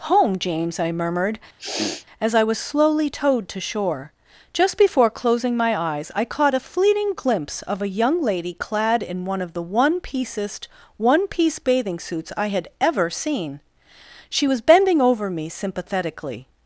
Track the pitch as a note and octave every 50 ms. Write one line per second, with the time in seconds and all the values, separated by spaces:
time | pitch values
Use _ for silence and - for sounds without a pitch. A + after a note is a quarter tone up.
0 | - - E4+ G#4 F4+ A3 F#3+ F3+ - F3+ E3 D#3+ E3 E3 E3 - E3+ E3 E3 E3+
1 | E3+ E3+ F3 F3 F3+ G#3 A3 - - - _ _ - - - - D#4+ D#4+ E4+ -
2 | - - - _ G#3+ A3+ A3+ A3+ A3 A3 A3 - - - - D4 D4+ D#4 D4+ D4+
3 | D#4 C#4 - - C#4+ C#4+ C4+ A#3+ G3 - - F#3+ - - - G#3+ G3+ F3+ D3+ C3
4 | C3+ D3+ _ _ _ _ - - - _ - - F4 F#4+ - - G#4 F#4+ - -
5 | A#3+ A3 A3+ - - A#3+ A#3 A#3+ A#3+ B3 A#3+ A#3 A#3 A3+ A3 E3 E3+ E3 D3+ D3
6 | D3+ - - G3 A#3+ A#3+ - - D4+ C#4+ C4 C4 - - - - F#4+ G#4 G4+ G#4
7 | G#4 G#4 F4+ - - C4 A#3 F3 D3 - - - - - G3+ F#3 G3+ G3+ F#3 G3+
8 | A3+ B3+ D#4+ F4 D#4+ A#3 F#3+ F3 E3 F3+ E3+ _ - - A3 G#3 A3 A3 A#3 A#3+
9 | - - F3+ F3+ F3+ F#3+ F#3+ F#3+ F#3 E3+ E3 F3 E3+ E3+ F#3+ A3+ C4 D4+ E4+ F4+
10 | - - - B3+ B3+ - - G#3+ G3+ G#3 - - - - - - - _ _ -
11 | G#3+ A#3 C#4 E4+ G4+ F#4+ - - E4 D#4+ - - _ C4 B3+ B3+ A#3 G3+ F3 E3+
12 | - - F3 D#3+ D#3+ - - - G#3 G#3+ G3 F#3+ E3 - _ _ - D#4+ D4+ A3+
13 | E3+ E3+ - - - - D4+ A3+ E3 D3 C#3 D3 _ _ _ _ _ _ - -
14 | - - - - - _ - - D4 C4+ C4+ A#3 - - D#4+ F#4+ G4 F#4+ F4+ D4+
15 | B3+ B3+ B3 G#3 G#3 G3 F3+ D#3+ D#3 D#3+ - - - G3 F#3 F3+ F3 - G3+ F#3
16 | E3+ D#3+ D#3 - - C#3+ A#2+ A2 C3 _ _ _ _